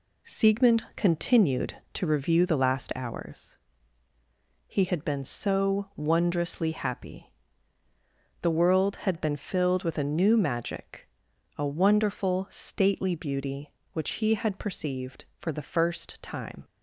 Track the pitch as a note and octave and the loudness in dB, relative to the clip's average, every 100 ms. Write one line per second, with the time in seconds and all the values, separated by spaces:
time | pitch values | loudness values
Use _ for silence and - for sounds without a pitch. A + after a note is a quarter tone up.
0 | _ _ - - A3 A3 B3 A3+ - - | _ _ -8 4 4 6 4 4 0 0
1 | F#3+ E3 - A#3+ E3 B2 - - _ - | 2 2 4 6 6 2 -2 -6 _ -4
2 | D#3+ D3+ C#3 E3 F3+ D3 C3 C3 - - | 0 0 2 2 4 2 2 0 -4 -6
3 | B2+ - - - - - _ _ _ _ | -4 -6 -10 -14 -18 -20 _ _ _ _
4 | _ _ _ _ _ _ _ - F#3 D#3+ | _ _ _ _ _ _ _ 0 2 0
5 | - C#3 C3+ - G#3 G3 G3 G3 G3+ - | -2 -2 -4 -4 0 0 0 -2 -6 -6
6 | D3+ E3 F3 E3+ E3+ - D#3+ D3+ C3+ B2 | 0 2 2 0 -4 -2 -4 -2 -6 -6
7 | - - - _ _ _ _ _ _ _ | -10 -12 -16 _ _ _ _ _ _ _
8 | _ _ _ _ E3+ D#3+ F3 F#3 G3 - | _ _ _ _ -2 2 4 4 2 -2
9 | - E3 D#3 D3 - F3+ F3+ F3+ E3+ D#3 | -4 -2 -4 -4 -4 0 0 0 -2 -2
10 | C#3+ D3+ G3 A#3 E3 A#2+ - - _ - | -2 2 2 2 2 -2 -6 -10 _ -20
11 | - _ _ _ _ - D3 D3 F#3+ G#3+ | -20 _ _ _ _ -6 -4 2 4 4
12 | G#3 - F#3+ F3+ F#3+ - - - F#3+ - | 2 -2 -2 -2 -4 -8 -10 2 2 2
13 | F#3 E3+ C#3+ C#3 C3+ C#3 D3 _ _ D#3+ | -2 -2 -4 -4 -4 -8 -10 _ _ -6
14 | D#3 - G#3+ G#3+ A3+ F#3+ G3+ - D3+ C3 | -6 -2 0 2 0 -2 -6 -4 -4 -4
15 | B2+ - - _ - C#3+ - - E3+ - | -6 -10 -20 _ -6 -6 -2 0 0 0
16 | - - - C#3 A#2 - - _ | -6 -10 -10 -8 -8 -12 -16 _